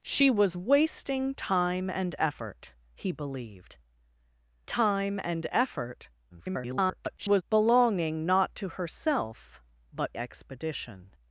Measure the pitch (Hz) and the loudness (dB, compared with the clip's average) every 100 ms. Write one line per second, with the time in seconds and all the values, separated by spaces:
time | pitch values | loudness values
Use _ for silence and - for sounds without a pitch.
0 | - - 277 214 202 175 190 277 311 - | 0 4 4 6 2 2 2 4 4 -2
1 | - 269 269 269 - 185 180 180 190 - | -4 -2 -2 -4 0 2 2 0 -2 -2
2 | 185 - 156 - 110 - - _ _ - | -4 0 -2 -2 -10 -10 -20 _ _ -6
3 | 196 156 143 135 117 98 - - _ _ | -6 -4 -6 -6 -8 -12 -18 -20 _ _
4 | _ _ _ _ _ _ - - 220 196 | _ _ _ _ _ _ -6 0 2 2
5 | 196 202 - 165 165 202 254 - 123 - | 0 -2 -2 -2 0 0 0 -2 -6 -8
6 | - _ _ 85 - 185 123 131 185 - | -16 _ _ -12 -6 -4 -2 0 0 0
7 | - _ 196 202 - 214 220 247 240 190 | -8 _ 2 2 4 4 6 6 4 2
8 | 160 160 165 190 190 - 185 - 170 - | 0 -2 2 2 2 -2 -8 -4 -6 -2
9 | 311 262 113 113 - - _ _ _ 147 | 0 0 -2 -8 -20 -20 _ _ _ -6
10 | 147 98 123 - - 127 160 147 - 98 | -6 -4 -8 -8 -12 -6 -6 -6 -10 -12
11 | 95 _ _ | -16 _ _